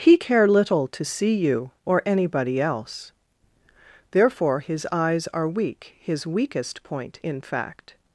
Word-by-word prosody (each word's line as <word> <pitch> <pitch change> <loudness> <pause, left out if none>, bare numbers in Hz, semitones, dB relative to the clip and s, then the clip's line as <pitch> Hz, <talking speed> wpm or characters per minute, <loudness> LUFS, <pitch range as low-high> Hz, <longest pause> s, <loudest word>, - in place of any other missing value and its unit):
He 335 +1 +10
care 235 -10 +4
little 200 -8 +4
to 160 - -8
see 205 +8 0
you 130 - -1
or 185 -1 +2
anybody 155 -10 0
else; 145 -7 -4 1.0
therefore 180 - +3
his 155 +2 -5
eyes 165 0 0
are 160 -1 -1
weak 210 +4 -5
his 155 -5 -4
weakest 215 - -4
point, - - -9
in 150 -5 -6
fact. - - -8
165 Hz, 140 wpm, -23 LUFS, 145-205 Hz, 1.0 s, He